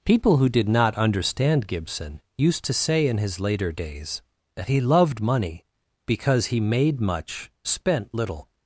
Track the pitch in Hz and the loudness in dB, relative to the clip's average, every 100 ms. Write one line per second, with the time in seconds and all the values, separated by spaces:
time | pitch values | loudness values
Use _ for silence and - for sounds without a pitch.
0 | - 226 - 147 131 120 101 113 113 110 | 4 4 4 4 4 2 2 4 2 2
1 | 110 98 - - 139 151 104 87 80 - | 0 2 -2 0 0 0 -2 -6 -6 -10
2 | 78 73 _ - 156 165 - 131 - 160 | -10 -12 _ 0 0 0 -4 -2 0 0
3 | 147 107 101 90 101 104 92 80 80 71 | 0 0 -2 -2 -2 -2 -2 -4 -10 -10
4 | 76 - _ _ _ - 90 135 123 160 | -10 -10 _ _ _ -10 -2 0 4 4
5 | 170 113 110 131 90 80 _ _ _ _ | 4 2 0 0 -2 -8 _ _ _ _
6 | - 117 - 127 - 117 107 120 151 139 | -4 0 2 2 2 0 0 2 0 0
7 | 101 82 - - - _ - - - 147 | -2 -2 -6 -14 -14 _ -6 -2 0 -2
8 | - 113 110 78 - _ | -2 -6 -4 -6 -12 _